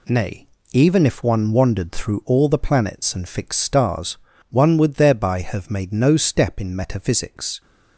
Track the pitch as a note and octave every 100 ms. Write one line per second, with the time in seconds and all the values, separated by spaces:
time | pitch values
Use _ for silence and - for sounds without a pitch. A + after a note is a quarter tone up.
0 | - B2 F#3+ - _ _ _ B2+ E3 F#3
1 | C#3+ - A#2+ A2+ G#2+ A2+ C3 G2+ E2+ -
2 | - G#2 - B2+ D3 D3 - C#3 G2+ -
3 | - F#2+ F2 - - - - C#3 A2+ E2
4 | F2 - _ _ _ A#2 D#3 D#3+ D#3 C3+
5 | D3 A2+ F#2+ F#2 - G#2 - G2+ F#2 G#2
6 | C3 D#3 - - F#2+ - F#2+ F#2 - F#2+
7 | - A#2+ - - - - _ _ _